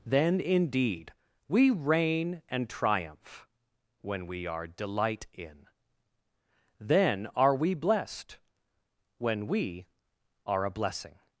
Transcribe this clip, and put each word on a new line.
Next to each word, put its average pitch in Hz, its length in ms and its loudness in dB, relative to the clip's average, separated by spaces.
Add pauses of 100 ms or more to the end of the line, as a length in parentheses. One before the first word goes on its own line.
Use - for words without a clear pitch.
Then 156 360 4
indeed 131 720 0 (340)
we 254 220 4
reign 160 800 0
and 127 200 -2
triumph - 800 -2 (540)
when 95 260 -4
we 90 200 -6
are 82 200 -6
delight 104 680 -2
in. 78 340 -16 (1120)
Then 110 560 2
are 135 200 6
we 160 180 0
blessed 175 640 -2 (800)
when 107 300 -2
we 110 380 -4 (600)
are 98 200 0
a 98 60 -2
blessing. 92 440 -6 (240)